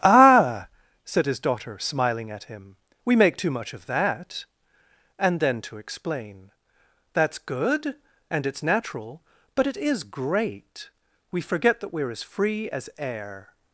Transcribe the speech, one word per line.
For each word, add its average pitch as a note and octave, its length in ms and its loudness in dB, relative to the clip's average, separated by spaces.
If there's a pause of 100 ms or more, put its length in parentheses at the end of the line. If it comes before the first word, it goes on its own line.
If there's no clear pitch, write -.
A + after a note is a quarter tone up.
"Ah," G3+ 640 8 (380)
said - 200 0
his C3+ 140 -2
daughter, A#2+ 380 -4
smiling A#2 540 -2
at G#2+ 140 -12
him, G2 320 -16 (280)
"we B3 100 4
make G#3 220 6
too F3 140 -2
much A#2+ 220 -6
of G2+ 120 -16
that!" D3 600 -4 (760)
And F3+ 200 2
then C3 220 0
to - 160 -14
explain: G#2 760 -10 (640)
"That's D#3+ 240 0
good, C4 580 -4 (340)
and D3 160 -4
it's C#3 180 -6
natural D3+ 580 -4 (340)
but C4 120 2
it C4+ 100 -6
is C#4+ 260 -2
great. C3+ 880 -6 (420)
We F3+ 100 -2
forget A3+ 380 0
that F#3+ 140 -8
we're C#3+ 160 -2
as A2+ 120 -10
free G#3+ 480 -4
as C3+ 280 -8
air." G#2 520 -10 (240)